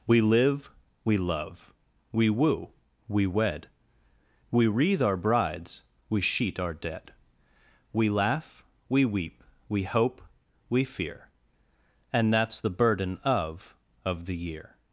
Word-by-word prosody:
We 115 0 +7
live, 125 +6 +4 0.3
we 110 -2 +4
love, 90 -3 -5 0.4
we 115 -1 +4
woo, 140 +7 +1 0.4
we 105 -2 +2
wed, 105 +3 -1 0.8
We 120 -1 +4
wreathe 140 - +3
our 100 -2 +3
brides, 90 -5 0 0.3
we 105 -2 +1
sheet 90 - +1
our 90 -2 -2
dead. 75 - -9 0.8
We 110 0 +3
laugh, 105 +10 -1 0.2
we 135 +1 +5
weep, 100 -9 -4 0.3
we 100 -2 0
hope, 115 +1 0 0.5
we 125 +3 +3
fear, 130 - -8 0.8
And 110 -2 +3
that's 110 0 +2
the 90 - -3
burden 95 -6 +2
of 95 -11 -1 0.3
of 85 -2 -3
the 90 -1 -5
year. 80 -2 -10
110 Hz, 130 wpm, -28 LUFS, 95-120 Hz, 0.8 s, We